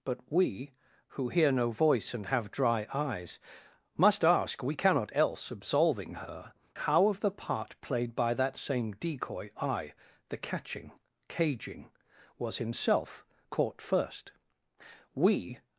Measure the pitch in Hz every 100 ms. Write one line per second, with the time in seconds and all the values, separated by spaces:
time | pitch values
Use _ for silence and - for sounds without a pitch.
0 | - 120 _ 160 170 98 143 _ _ _
1 | _ - 127 175 151 131 120 113 156 123
2 | - 113 101 127 107 - 127 113 107 139
3 | 147 98 87 - - - - _ _ -
4 | 190 - 185 160 101 - 131 151 190 151
5 | 104 139 139 82 - 107 - 143 165 107
6 | 92 - - 82 - _ _ - - 156
7 | 202 196 202 - - 117 110 - - 123
8 | 120 113 117 120 131 - - 127 110 95
9 | 170 139 - 95 104 - 143 107 76 -
10 | - _ _ - - 175 - - 76 -
11 | _ _ _ - 165 123 - 85 - _
12 | _ _ - _ 117 - 113 117 - 185
13 | 80 - _ _ _ - 120 - - 185
14 | - - - _ _ _ _ _ - -
15 | _ - 180 165 90 131 _